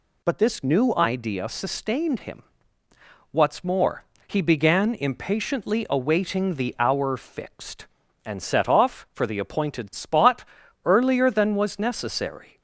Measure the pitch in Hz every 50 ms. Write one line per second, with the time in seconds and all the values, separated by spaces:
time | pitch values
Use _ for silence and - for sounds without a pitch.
0 | _ _ _ _ _ 175 160 - 220 240 - - - 131 151 202 254 262 - -
1 | 110 113 123 127 110 113 101 92 92 117 - - - - - - - - 226 294
2 | 339 330 269 - - - 65 - - _ _ _ _ _ _ _ _ _ _ _
3 | - - - _ _ _ - 151 151 147 - - - 180 185 190 160 - - -
4 | _ _ _ _ _ - - 202 160 147 160 139 151 156 165 185 208 226 240 -
5 | 143 139 127 - - - 202 220 - - 285 247 - 214 214 233 - - 143 135
6 | 127 139 160 175 190 - - 190 190 190 165 135 127 123 - - 120 123 139 139
7 | 139 135 131 120 - - _ - - - _ - - - - - - _ _ _
8 | _ _ _ _ _ 110 104 98 - - - 113 98 110 135 185 240 262 - -
9 | - _ _ - 123 104 107 98 98 _ - 156 151 147 - - 110 101 - -
10 | - - - 151 185 247 240 - - _ - - - _ _ _ _ 156 185 233
11 | 254 262 262 247 254 254 214 220 208 214 208 202 208 202 - - 202 240 240 -
12 | - 113 - - 104 80 73 - - - _ _